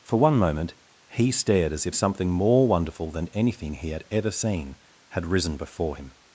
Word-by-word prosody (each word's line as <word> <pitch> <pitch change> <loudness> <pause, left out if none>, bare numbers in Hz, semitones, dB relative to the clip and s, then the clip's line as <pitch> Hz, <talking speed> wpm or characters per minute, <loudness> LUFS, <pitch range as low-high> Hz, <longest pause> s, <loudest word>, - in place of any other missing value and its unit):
For 115 - 0
one 150 +2 +6
moment 85 -5 0 0.3
he 120 +2 +1
stared 105 -11 +2
as 75 -1 -2
if 90 - -3
something 95 -3 +1
more 115 +9 +5
wonderful 80 -3 -1
than 85 +1 -6
anything 105 -9 -2
he 80 -2 -8
had 80 0 -8
ever 110 0 0
seen 85 -9 -3 0.3
had 90 -3 -5
risen 85 -4 0
before - - -5
him. 70 -2 -16
90 Hz, 190 wpm, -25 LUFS, 80-110 Hz, 0.3 s, one